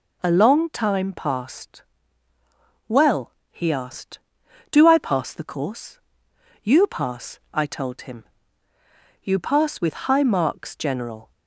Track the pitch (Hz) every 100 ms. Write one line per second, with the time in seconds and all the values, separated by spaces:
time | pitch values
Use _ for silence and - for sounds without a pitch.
0 | _ _ 180 175 226 294 330 - 214 196
1 | 190 180 156 131 123 - - - _ _
2 | _ _ _ _ _ _ _ _ _ 226
3 | 302 160 117 _ _ - 170 139 127 -
4 | - - _ _ _ _ _ 294 330 330
5 | - 135 - - - 143 151 220 - -
6 | _ _ _ _ _ _ - 330 403 -
7 | 131 120 - - _ 151 147 - 131 123
8 | - 120 - _ _ _ _ _ _ _
9 | _ _ - 190 - 294 311 - 165 -
10 | - 269 269 190 160 - - - 147 131
11 | 120 110 107 _